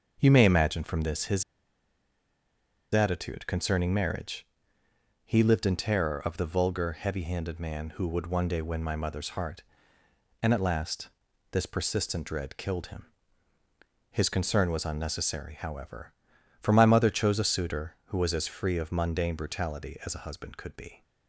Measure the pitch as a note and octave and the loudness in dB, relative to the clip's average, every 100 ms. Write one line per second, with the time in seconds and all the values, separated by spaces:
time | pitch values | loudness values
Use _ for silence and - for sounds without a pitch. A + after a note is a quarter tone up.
0 | _ _ C3+ C#3 G#2 F2 D2+ E2 D#2+ E2 | _ _ 8 10 10 8 4 0 -4 -2
1 | D#2 D2+ - G2 - _ _ _ _ _ | -2 -4 -2 -2 -4 _ _ _ _ _
2 | _ _ _ _ _ _ _ _ _ G#2+ | _ _ _ _ _ _ _ _ _ 2
3 | G#2 F2+ - - - F2+ - F#2 F2+ G2+ | 4 0 -4 -10 -4 -2 2 2 2 2
4 | F2 - - - _ _ _ _ _ _ | 0 -4 -8 -12 _ _ _ _ _ _
5 | _ _ _ A2+ A2+ A2+ G2 F2+ - G#2 | _ _ _ 4 4 4 2 0 0 0
6 | D#2+ D2 - - E2+ F2+ F#2 F2+ E2+ D#2+ | 0 -2 -6 -4 -2 2 0 0 -6 -4
7 | G2+ F#2+ D#2+ F2 E2 E2 D#2+ D#2 D#2+ - | -4 -4 -4 -4 -4 -6 -6 -6 -8 -6
8 | F2 E2+ D#2+ F2 F2 E2+ D#2+ D#2+ D#2+ D#2 | -4 -2 -2 -2 0 -2 -2 -4 -4 -4
9 | D#2 D2+ - - E2+ - _ _ _ _ | -6 -6 -8 -6 -6 -8 _ _ _ _
10 | _ _ _ _ A2+ A2+ F#2+ D#2+ D#2 - | _ _ _ _ 0 2 2 0 -2 -8
11 | - _ _ _ _ F#2 - F#2+ - G#2 | -12 _ _ _ _ -4 -2 -6 -2 -4
12 | - F2 D2 D#2 C#2 - - F2+ - - | -4 -6 -4 -6 -6 -8 -4 -4 -6 -14
13 | - _ _ _ _ _ _ _ _ _ | -16 _ _ _ _ _ _ _ _ _
14 | _ - G2+ - F2 G#2+ F2+ D#2+ D#2+ D2+ | _ -2 0 0 2 2 2 0 -2 -4
15 | D#2 - D#2+ D#2 D2 D2+ D#2+ C#2+ C2 A1+ | -4 -4 -4 -6 -10 -10 -8 -8 -10 -14
16 | - _ _ _ _ _ - G#2+ A2+ A2+ | -14 _ _ _ _ _ 4 8 8 8
17 | A2 - G#2 G#2 G#2 - E2+ D2+ D#2 _ | 4 2 0 2 -2 -2 -4 -4 -6 _
18 | _ F#2+ F2 E2 - - F#2+ F2 D#2 F2 | _ -2 0 0 -4 -4 -2 -2 -2 -2
19 | E2+ E2 E2+ D#2 D2+ - E2 D2 F2 - | 0 0 -2 -2 -6 -4 -4 -4 -10 -10
20 | - - D#2+ C#2 D2 - - - C2+ - | -10 -10 -10 -10 -12 -12 -14 -12 -18 -20
21 | _ _ | _ _